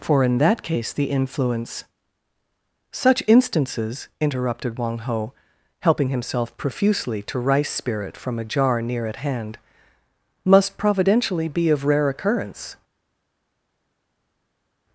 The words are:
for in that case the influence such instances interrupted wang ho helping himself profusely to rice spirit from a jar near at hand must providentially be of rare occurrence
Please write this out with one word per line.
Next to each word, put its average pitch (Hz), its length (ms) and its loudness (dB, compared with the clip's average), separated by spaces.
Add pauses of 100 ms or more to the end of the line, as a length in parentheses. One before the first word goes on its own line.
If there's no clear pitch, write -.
for 139 220 2
in 123 160 2
that 175 240 2
case 123 280 -4
the 143 200 -2
influence 127 720 -2 (1080)
such - 360 2
instances 131 800 2 (100)
interrupted 127 600 -2
wang 117 220 -4
ho 113 340 -4 (460)
helping 147 280 2
himself 123 480 -4
profusely 135 680 -2
to - 140 -6
rice 139 300 2
spirit 104 480 -6
from 120 240 -6
a 113 60 -6
jar 127 340 0
near 117 260 -4
at 110 120 -6
hand 120 400 -4 (880)
must 190 320 6
providentially 190 720 2
be 165 180 0
of 143 160 2
rare 147 240 2
occurrence 139 680 -4 (2250)